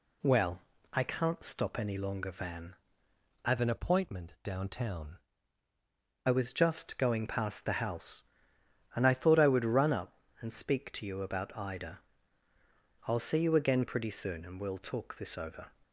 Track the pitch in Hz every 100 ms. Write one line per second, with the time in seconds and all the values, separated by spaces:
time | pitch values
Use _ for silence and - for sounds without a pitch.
0 | _ _ 147 123 90 87 _ _ _ -
1 | 131 - 165 170 - - 104 - 104 98
2 | 98 98 92 - 87 85 85 - _ _
3 | _ _ _ _ - 123 120 117 - 185
4 | 185 92 85 - - 92 98 - 120 87
5 | 76 85 _ _ _ _ _ _ _ _
6 | _ _ 131 127 123 - 165 160 - -
7 | 127 113 110 - 107 - - 101 113 87
8 | - - _ _ _ _ _ _ _ -
9 | 131 131 160 160 147 127 117 123 151 113
10 | 92 _ _ _ 113 - - 135 - -
11 | 101 95 95 95 98 - 98 92 82 80
12 | _ _ _ _ _ _ _ _ _ _
13 | - 117 - 160 165 160 143 127 123 123
14 | 110 - 98 82 87 92 101 95 - 120
15 | - - 101 - 80 - - _ _